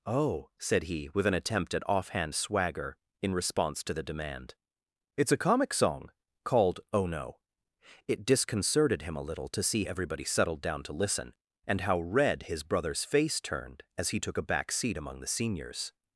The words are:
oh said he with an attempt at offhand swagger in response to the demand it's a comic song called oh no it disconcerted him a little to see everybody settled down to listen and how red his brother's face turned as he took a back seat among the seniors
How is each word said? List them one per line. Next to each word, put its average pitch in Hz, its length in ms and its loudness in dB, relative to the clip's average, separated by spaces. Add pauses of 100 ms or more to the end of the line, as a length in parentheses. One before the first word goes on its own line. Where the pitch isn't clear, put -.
oh 113 520 0
said 92 260 2
he 78 300 -4
with 98 140 4
an 92 80 4
attempt 90 380 0
at 85 140 -2
offhand 90 480 0
swagger 80 640 -2 (240)
in 98 140 0
response 87 480 0
to 85 120 -4
the 78 80 -2
demand 73 520 -8 (640)
it's 143 160 4
a 139 40 6
comic 247 360 2
song 76 380 2 (340)
called 98 340 4 (140)
oh 98 140 4
no 71 340 -6 (680)
it 104 180 -2
disconcerted 120 760 4
him 80 140 -6
a 71 60 -6
little 73 260 -6
to 101 140 -2
see 101 240 2
everybody 80 380 -4
settled 82 360 0
down 76 240 -4
to - 80 -10
listen 76 440 -2 (320)
and 98 140 0
how 92 180 2
red 90 440 0
his 78 200 -6
brother's 80 400 -2
face 151 360 2
turned 64 440 -8 (120)
as 90 120 -2
he 107 120 0
took - 160 -4
a 85 60 0
back 76 300 -2
seat 104 240 -2
among 67 240 -8
the 65 80 -10
seniors 85 640 -4 (240)